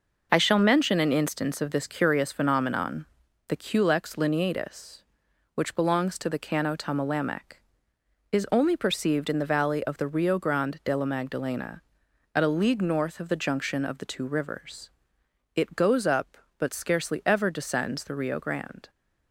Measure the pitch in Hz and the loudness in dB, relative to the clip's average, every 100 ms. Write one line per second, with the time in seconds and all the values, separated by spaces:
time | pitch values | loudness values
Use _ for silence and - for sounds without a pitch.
0 | _ _ _ 170 - 208 208 277 - 185 | _ _ _ 2 4 6 6 4 4 2
1 | 156 139 151 - 143 143 147 143 - - | 4 2 0 -2 -6 -4 -2 -4 -4 2
2 | 170 147 143 - 143 135 127 117 87 73 | 2 4 0 0 2 2 0 -2 -4 -6
3 | 156 _ _ _ - 151 - 214 185 156 | -12 _ _ _ -8 -8 -2 2 4 2
4 | - - 151 156 185 - - - - - | -2 -2 0 2 0 -4 -8 -12 -20 -20
5 | _ _ _ _ _ - 160 - 170 170 | _ _ _ _ _ -4 -4 0 2 2
6 | 185 - 170 160 - 156 151 156 - 143 | 2 -2 -4 -4 -2 0 0 -2 -2 -2
7 | 139 151 139 - _ - _ _ _ _ | 0 -2 -2 -6 _ -20 _ _ _ _
8 | _ _ _ 208 196 233 311 349 202 - | _ _ _ -2 2 2 4 2 0 0
9 | 160 147 151 151 147 147 147 151 - 143 | 0 0 0 -2 2 2 2 0 -2 -4
10 | 143 156 175 185 165 143 139 143 - 139 | -2 0 2 2 2 0 0 -4 -2 -2
11 | 139 135 131 131 131 127 - - _ _ | 0 -2 -4 -4 -4 -4 -6 -12 _ _
12 | _ _ _ 151 156 156 214 240 175 160 | _ _ _ 2 2 4 2 2 0 0
13 | 156 - 170 165 - 135 - 139 139 131 | 0 -4 -4 -2 0 -2 -2 -4 -4 -6
14 | - - 131 151 143 55 - - - _ | -10 -8 -4 -4 -4 -10 -12 -18 -20 _
15 | _ _ _ _ _ - - - 180 254 | _ _ _ _ _ -2 -2 2 4 4
16 | 185 135 - _ _ _ 147 - - 170 | 2 0 -2 _ _ _ -4 -4 -2 -2
17 | - 156 - 208 202 156 - 127 120 131 | 0 -2 0 2 0 -2 -4 -2 -2 -6
18 | - 143 131 143 147 147 - - - _ | -6 -4 -4 -4 -4 -6 -8 -16 -20 _
19 | _ _ _ | _ _ _